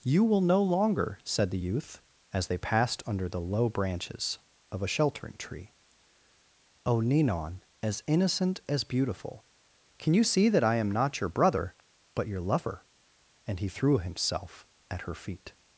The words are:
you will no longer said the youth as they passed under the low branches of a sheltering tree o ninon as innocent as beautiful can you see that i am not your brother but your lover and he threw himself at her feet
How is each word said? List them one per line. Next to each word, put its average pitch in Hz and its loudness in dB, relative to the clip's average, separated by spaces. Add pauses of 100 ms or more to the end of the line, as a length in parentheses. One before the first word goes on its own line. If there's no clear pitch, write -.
you 151 4
will 214 4
no 185 4
longer 185 0
said 98 0
the 92 -2
youth 92 -4 (300)
as 95 0
they 92 -2
passed 113 0
under 95 -2
the 87 -6
low 107 0
branches - -4 (320)
of 95 -6
a 107 -2
sheltering - -2
tree - -14 (1120)
o 120 2
ninon 107 0 (200)
as 107 -4
innocent 185 0
as 139 0
beautiful - -4 (540)
can - 0
you 220 6
see 202 4
that 190 4
i 113 4
am 107 2
not 123 0
your 98 -2
brother 104 2 (400)
but 113 -2
your 98 -4
lover 90 -2 (600)
and 95 -4
he 104 -2
threw 135 2
himself - -6 (240)
at 95 -6
her 82 -8
feet - -12 (240)